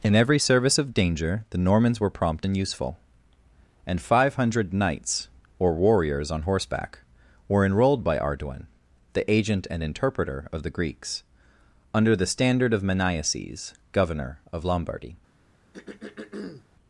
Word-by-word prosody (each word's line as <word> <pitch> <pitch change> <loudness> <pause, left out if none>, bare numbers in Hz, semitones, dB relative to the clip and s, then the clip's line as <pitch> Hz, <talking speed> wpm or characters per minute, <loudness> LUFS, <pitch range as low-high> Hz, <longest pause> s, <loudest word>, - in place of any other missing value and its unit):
In 105 -1 +4
every 145 +7 +6
service 130 +2 +5
of 135 -6 -3
danger 85 +2 0
the 90 - -4
Normans 110 +6 +4
were 100 -2 +1
prompt 85 0 -3
and 95 0 -1
useful; 95 -9 -4 0.8
and 90 0 -3
five 130 +4 +4
hundred 115 -7 0
knights, 100 -2 -1 0.3
or 90 -2 +3
warriors 80 -6 +2
on 80 -1 -4
horseback, 95 +2 -3 0.5
were 100 0 +4
enrolled 125 +9 +3
by - - +1
Arduin, 70 -1 -6 0.5
the - - -2
agent 105 -3 +1
and 85 -1 -6
interpreter 75 - -3
of - - -7
the - - -6
Greeks, - - -6 0.7
under 110 +1 +5
the 90 -3 -1
standard 125 +2 +2
of 110 - +2
Maniaces, 95 -4 -2 0.2
governor 80 -7 -2
of 85 -1 -7
Lombardy. 90 -3 -4
95 Hz, 135 wpm, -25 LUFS, 85-115 Hz, 0.8 s, every